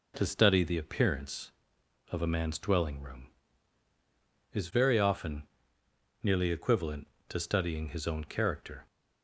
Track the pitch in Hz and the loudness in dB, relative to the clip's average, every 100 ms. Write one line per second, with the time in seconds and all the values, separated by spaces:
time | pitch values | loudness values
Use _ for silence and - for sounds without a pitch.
0 | _ - 95 - 104 95 85 85 76 - | _ -4 -4 4 6 6 2 -2 -4 0
1 | 113 69 69 - - _ _ _ _ _ | 0 0 -6 -10 -14 _ _ _ _ _
2 | _ 85 82 82 80 78 - 92 80 69 | _ -4 -2 0 -2 -4 0 2 2 -4
3 | 69 65 65 _ _ _ _ _ _ _ | -10 -14 -18 _ _ _ _ _ _ _
4 | _ _ _ _ _ 107 85 120 135 113 | _ _ _ _ _ -6 -2 2 4 4
5 | 101 95 85 73 - _ _ _ _ _ | 4 2 -4 -6 -10 _ _ _ _ _
6 | _ _ 104 95 90 82 - 117 80 73 | _ _ 0 2 2 0 0 0 0 -6
7 | - _ _ 87 - 98 87 78 78 78 | -10 _ _ -6 0 0 0 -4 -4 -4
8 | 82 78 78 - 107 76 - 71 - _ | -2 -4 -4 -2 -2 -2 -10 -14 -16 _
9 | _ _ | _ _